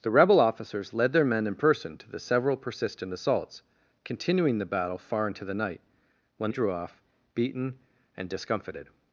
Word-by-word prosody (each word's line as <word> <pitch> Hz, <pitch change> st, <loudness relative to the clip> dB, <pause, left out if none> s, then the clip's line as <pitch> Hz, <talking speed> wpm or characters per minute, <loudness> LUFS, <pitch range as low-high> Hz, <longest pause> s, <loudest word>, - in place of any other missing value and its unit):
The 110 Hz, -, -1 dB
rebel 185 Hz, -, +9 dB
officers 110 Hz, -3 st, 0 dB
led 120 Hz, +3 st, +2 dB
their 165 Hz, -2 st, +6 dB
men 110 Hz, -4 st, +1 dB
in 105 Hz, -, -2 dB
person 145 Hz, -, +2 dB
to -, -, -21 dB
the -, -, -9 dB
several 125 Hz, +3 st, +2 dB
persistent 95 Hz, -6 st, -6 dB
assaults, 90 Hz, -, -2 dB, 0.4 s
continuing 170 Hz, -10 st, +1 dB
the 100 Hz, -, -3 dB
battle 90 Hz, +1 st, -2 dB
far 110 Hz, +1 st, -2 dB
into 100 Hz, -, -8 dB
the 100 Hz, 0 st, -6 dB
night, 100 Hz, -5 st, -4 dB, 0.6 s
when 110 Hz, 0 st, -3 dB
drew 105 Hz, -2 st, 0 dB
off, 85 Hz, -1 st, -8 dB, 0.3 s
beaten 130 Hz, +2 st, -2 dB, 0.4 s
and 95 Hz, -1 st, -8 dB
discomfited. -, -, -5 dB
110 Hz, 170 wpm, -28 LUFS, 95-130 Hz, 0.6 s, rebel